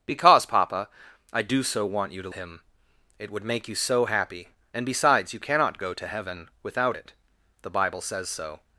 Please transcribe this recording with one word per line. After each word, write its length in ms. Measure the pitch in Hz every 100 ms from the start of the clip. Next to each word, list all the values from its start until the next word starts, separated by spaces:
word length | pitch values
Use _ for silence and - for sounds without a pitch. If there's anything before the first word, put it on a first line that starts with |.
"Because, 400 | - 147 170 147
papa, 440 | - 107 90 95 107 - - - _
I 80 | 117
do 220 | 104 135
so 220 | 127 113
want 260 | 104 101 98
you 100 | 95
to 80 | 92
Him; 300 | 92 87 85 _ _ _ _ _ _
it 120 | 104
would 120 | 101
make 240 | 107 117 -
you 80 |
so 300 | 104 - 123
happy; 440 | 117 107 95 87 85 _ _
and 120 | 117
besides, 480 | 127 123 151 123 92
you 60 | 113
cannot 380 | - 151 135 -
go 160 | 95
to 140 | 90 87
heaven 420 | 107 92 90 80 _
without 340 | 101 123 127
it; 180 | - - _ _ _ _ _
the 80 | -
Bible 300 | 98 92 90
says 280 | - 101 90
so." 320 | - 80 76 _